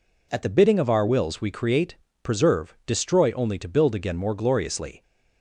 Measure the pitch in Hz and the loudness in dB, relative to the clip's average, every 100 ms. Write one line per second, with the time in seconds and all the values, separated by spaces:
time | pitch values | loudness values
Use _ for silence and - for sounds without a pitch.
0 | _ _ _ 123 110 107 202 208 123 110 | _ _ _ -6 0 4 4 4 2 2
1 | 107 127 82 - 107 - 117 131 175 - | 2 0 0 -4 -8 -4 0 0 -2 -10
2 | _ _ - 104 160 90 78 _ - 117 | _ _ -6 2 2 2 -4 _ -6 -4
3 | - 180 139 123 117 95 90 135 151 107 | 0 2 2 0 -4 -4 -2 0 0 0
4 | 90 85 101 101 117 127 76 - 73 - | -4 -4 -4 -2 -2 -2 -2 -8 -10 -14
5 | _ _ _ _ | _ _ _ _